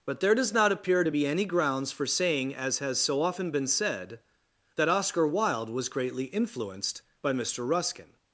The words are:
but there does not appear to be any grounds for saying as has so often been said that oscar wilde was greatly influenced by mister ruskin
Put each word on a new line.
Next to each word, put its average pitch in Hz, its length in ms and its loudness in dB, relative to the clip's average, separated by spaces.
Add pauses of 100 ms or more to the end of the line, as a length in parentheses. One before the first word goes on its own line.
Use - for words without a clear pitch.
but 135 140 -4
there 202 160 6
does 233 180 0
not 214 180 6
appear 180 320 2
to 160 100 2
be 147 160 2
any 160 200 0
grounds 143 460 0
for - 140 -4
saying 139 480 0
as 135 260 -4
has 135 200 -2
so 143 220 0
often 180 300 0
been 139 160 0
said 117 520 -2 (560)
that 156 140 2
oscar 175 380 2
wilde 147 420 0
was 120 200 -4
greatly 127 360 -2
influenced 117 760 -4 (200)
by 143 120 0
mister 120 320 -4
ruskin 131 500 -2 (180)